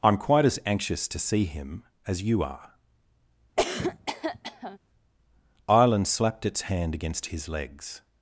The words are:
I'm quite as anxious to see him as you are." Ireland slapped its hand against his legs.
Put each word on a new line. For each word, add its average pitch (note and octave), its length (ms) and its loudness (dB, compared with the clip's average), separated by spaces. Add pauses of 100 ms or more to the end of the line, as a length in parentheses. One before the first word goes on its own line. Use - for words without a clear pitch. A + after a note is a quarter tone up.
I'm G#2 160 6
quite D3 280 4
as A#2+ 200 4
anxious G2+ 440 -2
to - 100 -8
see G#2+ 260 0
him D2+ 380 -10 (240)
as F#2+ 160 -4
you G#2+ 180 2
are." C#2 340 -8 (3000)
Ireland A2 400 6
slapped - 380 0
its - 180 -2
hand F2 300 -2
against D#2 340 -6
his D#2 220 -10
legs. C#2+ 540 -10 (200)